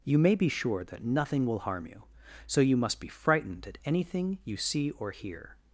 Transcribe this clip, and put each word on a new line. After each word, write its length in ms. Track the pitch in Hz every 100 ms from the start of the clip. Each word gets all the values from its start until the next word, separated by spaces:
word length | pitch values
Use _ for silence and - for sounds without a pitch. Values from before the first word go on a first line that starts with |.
You 140 | - 147
may 180 | 170
be 140 | 208 170
sure 340 | - 127 95
that 200 | 87 -
nothing 420 | 113 139 147 143
will 140 | 123 110
harm 280 | 101 92
you, 200 | 82 104 - - - - -
so 140 | -
you 160 | 135 127
must 240 | 117 -
be 80 | -
frightened 580 | - - 156 104 87 95
at 120 | -
anything 540 | 143 170 175 185 185 190
you 120 | - 101
see 340 | - 151 143
or 200 | - 104
hear." 480 | - 101 82 73 - _